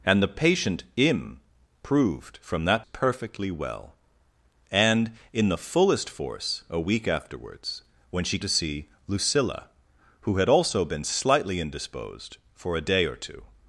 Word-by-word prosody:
And 95 +1 +6
the 100 - +4
patient 160 - +2
im - - +2 0.4
proved 140 - 0
from 80 - -4
that 110 +4 +2
perfectly 115 -4 -3
well, 85 -4 -8 0.7
and 110 +3 +4 0.2
in 110 -3 +2
the 85 -3 0
fullest 185 +3 +2
force - - -5
a 85 - -2
week 110 +7 -1
afterwards, - - -5 0.3
when 90 -1 -3
she 100 - -1
to 100 - -6
see 75 -6 0 0.2
Lucilla, 100 0 0 0.5
who 100 -2 -1
had 95 - +3
also - - +5
been 75 -1 -6
slightly 90 -2 +2
indisposed 75 -4 -9 0.2
for 85 -2 -5
a 80 - -1
day 95 +3 +3
or - - -6
two. - - -12
100 Hz, 145 wpm, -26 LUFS, 85-110 Hz, 0.7 s, And